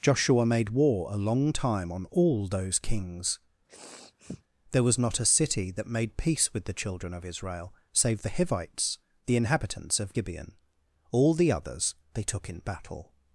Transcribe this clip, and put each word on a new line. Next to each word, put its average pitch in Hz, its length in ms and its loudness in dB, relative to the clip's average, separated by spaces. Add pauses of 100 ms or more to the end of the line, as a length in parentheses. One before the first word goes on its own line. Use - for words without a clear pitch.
"Joshua 127 460 4
made 117 220 2
war 113 440 2
a - 20 -4
long 120 380 2
time 101 400 0
on 92 140 -6
all 139 420 2
those 95 320 -2
kings. 90 600 -2 (1300)
There 127 120 4
was 120 140 4
not 120 220 0
a 127 60 -2
city 98 460 2
that 95 160 -6
made 113 280 -2
peace - 380 0
with 104 120 -4
the 98 80 -6
children 90 400 -6
of 87 120 -10
Israel, 90 480 -10 (180)
save 113 300 2
the - 80 -4
Hivites, - 680 -2 (280)
the 123 100 2
inhabitants - 640 0
of 101 140 -4
Gibeon; 90 440 -6 (560)
all 139 220 6
the 165 180 4
others 80 440 -4 (180)
they 110 100 -4
took - 280 -4
in 85 100 -10
battle. - 540 -12 (200)